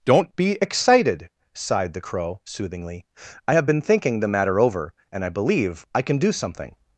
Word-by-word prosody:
"Don't 195 -3 +4
be 195 +3 +1
excited," 230 - +3 0.2
sighed - - -2
the - - -9
Crow 90 +3 -7
soothingly. 90 -3 -10 0.4
"I - - +4
have 165 0 +4
been 155 0 +2
thinking 200 - +2
the 110 - 0
matter 100 -1 +1
over, 125 - +1 0.2
and 95 -1 -7
I 90 - -3
believe 90 -2 -1
I 125 - +2
can 140 +2 -1
do 200 +8 +2
something. 85 - -7
105 Hz, 180 wpm, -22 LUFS, -, 0.4 s, Don't